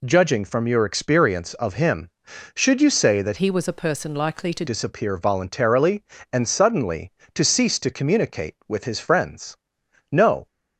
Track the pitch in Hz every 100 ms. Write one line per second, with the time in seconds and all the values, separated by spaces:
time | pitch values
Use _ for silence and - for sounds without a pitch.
0 | 127 175 175 113 98 117 117 120 104 -
1 | - 160 135 90 87 - 113 95 165 90
2 | 82 _ - - - - - 262 294 -
3 | 123 104 98 104 196 185 170 - 165 143
4 | 160 147 156 - 180 165 156 113 117 -
5 | 107 92 104 98 92 - 113 123 165 208
6 | _ - - 127 113 - 208 214 101 80
7 | 90 _ _ - 156 - 247 - 135 -
8 | 139 220 151 - 80 _ - 104 - 107
9 | - 175 82 78 - - _ _ _ _
10 | _ 143 214 67 - _ _